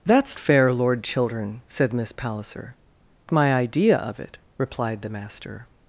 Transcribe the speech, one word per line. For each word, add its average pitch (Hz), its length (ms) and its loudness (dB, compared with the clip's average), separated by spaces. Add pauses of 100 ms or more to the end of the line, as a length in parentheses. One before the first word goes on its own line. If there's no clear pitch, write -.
"That's 262 320 4
fair, 135 340 4
Lord 123 320 0
Chiltern," 113 600 -4
said 123 280 0
Miss 117 180 -4
Palliser. 110 640 -10 (540)
"My 147 220 4
idea 135 440 2
of - 220 -6
it," - 200 -14 (180)
replied 113 460 -4
the 107 60 -8
Master. 104 580 -12 (220)